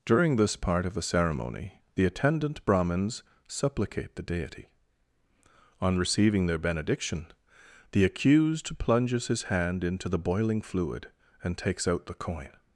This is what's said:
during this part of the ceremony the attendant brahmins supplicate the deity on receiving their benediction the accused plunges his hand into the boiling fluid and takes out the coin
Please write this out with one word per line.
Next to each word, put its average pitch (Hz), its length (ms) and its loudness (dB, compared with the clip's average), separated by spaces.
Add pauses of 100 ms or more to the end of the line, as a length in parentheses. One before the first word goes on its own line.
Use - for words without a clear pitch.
during 143 300 4
this 107 200 2
part 90 300 0
of 90 100 -4
the 85 60 -4
ceremony 78 800 -2 (140)
the 190 100 4
attendant 151 600 0
brahmins 92 580 2 (240)
supplicate - 680 -4
the 82 80 -8
deity - 500 -8 (1040)
on 92 180 2
receiving 98 500 4
their 85 100 0
benediction 82 720 -4 (600)
the 101 140 4
accused 156 720 2
plunges 120 480 0
his 117 160 -2
hand 90 400 -2
into 90 260 -4
the 87 100 0
boiling 107 420 0
fluid 80 480 -4 (340)
and 90 140 -4
takes - 300 -4
out - 180 0
the 87 80 -12
coin 78 380 -8 (240)